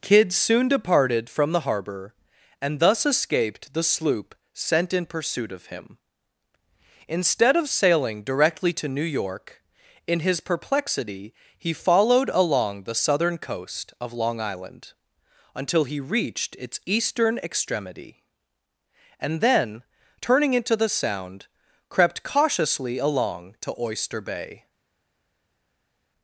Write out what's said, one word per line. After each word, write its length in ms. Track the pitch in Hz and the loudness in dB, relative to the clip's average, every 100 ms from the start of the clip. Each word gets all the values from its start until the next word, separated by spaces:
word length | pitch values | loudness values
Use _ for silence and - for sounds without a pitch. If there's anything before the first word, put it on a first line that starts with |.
Kidd 320 | - 208 196 | 6 6 6
soon 340 | - - 226 254 | 0 2 2 4
departed 600 | 269 180 165 131 117 117 | 0 4 4 4 0 -2
from 220 | - 147 | -2 0
the 100 | 170 | 0
harbor, 540 | 135 104 95 98 98 _ _ _ _ _ | 0 -2 -4 -10 -12 _ _ _ _ _
and 200 | 143 147 | -4 4
thus 260 | 170 220 | 4 4
escaped 680 | 294 262 - 135 110 - - | 0 0 0 0 0 -4 -8
the 80 | 147 | -2
sloop 500 | 165 - 156 113 - - _ | -2 0 0 -2 -4 -20 _
sent 420 | - - 165 180 | -10 -2 0 0
in 120 | 185 | -2
pursuit 460 | 170 165 147 - 107 | -4 -6 -6 -6 -6
of 160 | 92 - | -8 -12
him. 320 | 90 - - _ _ _ _ _ _ _ _ _ _ - | -14 -14 -20 _ _ _ _ _ _ _ _ _ _ -6
Instead 480 | 175 180 - 233 | -2 -2 4 4
of 140 | 311 294 | 4 0
sailing 540 | - 185 165 123 107 | 2 4 4 0 -4
directly 500 | 104 135 156 - 180 | -4 2 2 2 -2
to 140 | 170 147 | -2 -4
New 160 | 135 | -4
York, 600 | 165 135 98 95 - - _ _ _ _ - | -2 -2 -4 -6 -14 -20 _ _ _ _ -2
in 140 | 170 | 0
his 180 | 170 180 | 0 -2
perplexity 960 | - 170 - 285 285 - 110 98 104 _ _ _ | -2 -4 0 -2 0 -4 -4 -8 -12 _ _ _
he 140 | 165 | -6
followed 580 | 160 - 175 226 247 262 | -2 4 4 6 4 4
along 500 | 180 175 135 107 101 | 2 4 4 2 -2
the 120 | 95 | -6
southern 420 | - - 147 170 175 | -2 0 2 0 -2
coast 560 | - 98 92 - - _ | -6 -6 -6 -12 -14 _
of 120 | 120 | -8
Long 280 | 120 113 117 | -2 -2 -2
Island, 520 | 107 92 92 87 - _ _ _ _ _ _ | -6 -6 -10 -14 -20 _ _ _ _ _ _
until 300 | - 139 170 | -10 0 0
he 160 | 131 147 | 0 -4
reached 560 | 135 226 139 - - - | -2 -2 -2 -4 -8 -8
its 220 | 123 - - | -12 -10 -4
eastern 500 | 214 - - 226 233 | -2 -2 0 0 0
extremity, 840 | - - - 113 95 85 69 _ _ _ _ _ _ _ _ _ _ _ | -6 -6 -4 -6 -6 -12 -16 _ _ _ _ _ _ _ _ _ _ _
and 200 | 147 160 | -6 0
then, 440 | 226 240 117 110 _ _ _ _ | 2 2 0 -6 _ _ _ _
turning 340 | - 262 294 | 2 2 4
into 220 | 247 - 220 | 0 0 0
the 120 | 220 | 0
Sound, 600 | - 117 98 92 95 - _ _ _ _ | 0 -2 -4 -8 -12 -18 _ _ _ _
crept 340 | - 170 - | 2 2 2
cautiously 760 | - 277 311 - 156 - 127 123 | -2 2 2 2 -2 -2 -4 0
along 580 | 143 143 110 87 90 107 | 0 2 0 -4 -12 -12
to 120 | - - | -10 -6
Oyster 400 | 117 107 - 113 | -4 -4 -6 -6
Bay. 440 | 104 90 85 104 _ _ _ _ _ _ _ _ _ _ _ _ _ _ _ _ | -6 -8 -8 -12 _ _ _ _ _ _ _ _ _ _ _ _ _ _ _ _